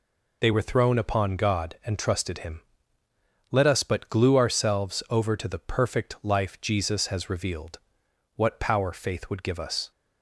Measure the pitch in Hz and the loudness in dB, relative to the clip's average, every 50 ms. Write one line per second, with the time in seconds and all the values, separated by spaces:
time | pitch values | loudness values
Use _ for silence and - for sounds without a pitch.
0 | _ _ _ _ _ _ _ _ - 113 107 107 - - - 131 123 123 123 117 | _ _ _ _ _ _ _ _ 2 2 2 2 0 2 2 4 4 4 4 2
1 | 104 - - 110 104 98 95 87 107 101 95 85 80 82 - _ _ 107 104 - | 0 0 0 0 0 0 0 2 2 2 2 0 -2 -6 -10 _ _ -4 -4 -2
2 | - - 101 - - - 87 - - 85 80 80 _ _ _ _ _ _ _ _ | 0 0 0 0 -2 -6 -8 -8 -8 -10 -10 -12 _ _ _ _ _ _ _ _
3 | _ _ _ _ _ _ _ _ _ _ - 127 143 147 135 - - - 110 - | _ _ _ _ _ _ _ _ _ _ 2 4 4 4 4 2 0 0 -2 -2
4 | - _ - 110 117 131 135 131 123 113 - - - 110 104 101 101 95 - - | -2 _ 2 6 6 8 6 6 4 4 0 0 0 0 0 0 -4 -4 -6 -10
5 | - - 120 113 107 110 110 - - 95 - 85 _ - - - 127 - - 123 | -6 -2 -2 0 0 0 -2 -2 -4 -8 -8 -8 _ -4 0 0 0 0 0 -4
6 | - _ - - - 104 101 98 98 92 - _ - - 110 101 92 - 107 98 | -6 _ -16 -10 -2 0 2 2 0 -2 -6 _ -4 0 0 0 0 0 -2 -2
7 | - - 101 90 - - 98 87 - 95 85 78 78 80 - - _ _ _ _ | -2 -4 -4 -6 -4 -4 -6 -4 -4 -6 -6 -6 -10 -14 -18 -20 _ _ _ _
8 | _ _ _ _ _ _ _ - 113 113 - _ - - 110 101 98 90 - - | _ _ _ _ _ _ _ 0 0 0 0 _ -2 0 0 2 0 -2 -6 -6
9 | - 98 92 85 - - 104 92 - 92 87 87 78 - - - - - _ _ | -6 -6 -6 -6 -6 -8 -8 -6 -4 -6 -6 -6 -8 -8 -8 -8 -8 -10 _ _
10 | _ _ _ _ | _ _ _ _